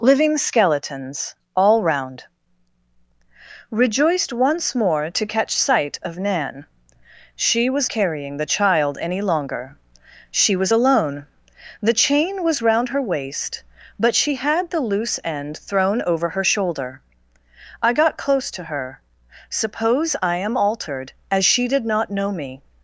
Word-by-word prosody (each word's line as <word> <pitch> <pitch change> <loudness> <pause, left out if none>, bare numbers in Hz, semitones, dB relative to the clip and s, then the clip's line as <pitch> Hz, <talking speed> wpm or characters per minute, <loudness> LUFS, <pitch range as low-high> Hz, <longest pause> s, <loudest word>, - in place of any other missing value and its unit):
Living 295 +4 +5
skeletons 145 - 0 0.2
all 210 +4 +5
round. 135 -5 -2 1.5
Rejoiced 275 +8 +2
once 275 +8 +1
more 165 - 0
to 215 - -1
catch 220 +1 -1
sight 225 - +2
of 170 -1 -8
Nan. 175 -8 -3 0.7
She 235 - +2
was 270 -1 +1
carrying 155 -9 -3
the 150 +1 -3
child 155 -9 +2
any 180 +4 -3
longer; 145 -8 -3 0.5
she 195 -3 +4
was 190 +4 +2
alone; 225 - +2 0.5
the 230 +3 +3
chain 300 - +2
was 320 -8 0
round 230 +2 +2
her 280 +2 -1
waist, 140 - -4 0.4
but 235 0 +3
she 295 - +3
had 305 +7 -1
the 330 -3 -1
loose 220 0 -1
end 150 -2 -5
thrown 195 +3 0
over 170 -1 -1
her 195 +3 -3
shoulder. 155 -11 0 0.8
I 235 +1 +3
got 310 +3 +2
close 275 -1 0
to 180 - -9
her; 140 -5 -7 0.5
suppose 240 +8 0
I 175 -2 0
am 210 +7 -2
altered, 145 - -2 0.2
as 195 -1 +3
she 245 +4 +5
did 270 -2 0
not 220 -1 0
know 200 0 -2
me. 140 -6 -8
205 Hz, 140 wpm, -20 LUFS, 155-250 Hz, 1.5 s, Living